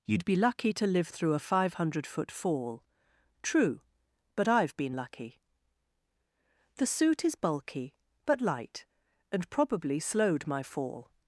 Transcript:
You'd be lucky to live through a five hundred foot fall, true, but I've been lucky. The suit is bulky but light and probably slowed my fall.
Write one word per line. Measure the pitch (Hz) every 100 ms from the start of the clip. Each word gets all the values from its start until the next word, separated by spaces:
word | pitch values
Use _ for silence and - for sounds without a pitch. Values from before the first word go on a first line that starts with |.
You'd | - 214
be | 190
lucky | 185 233 - 220
to | 202 208
live | 180 165
through | - 165
a | 151
five | - 190 190
hundred | - 165 156 -
foot | - -
fall, | - 185 143 120 113 _ _ _ _ _ _
true, | - 320 196 - _ _ _ _ _
but | - 202
I've | 233 160
been | - 135
lucky. | 131 123 - 117 _ _ _ _ _ _ _ _ _ _ _ _ _ _ -
The | 262
suit | - 320 311
is | 339
bulky | - 175 147 - 143 127 _ _ _
but | - 269
light | 226 131 - - - _ _ _ _
and | 196 175
probably | - 294 202 147 143
slowed | - 214 214 151
my | 156 139
fall. | 135 - 127 123 - _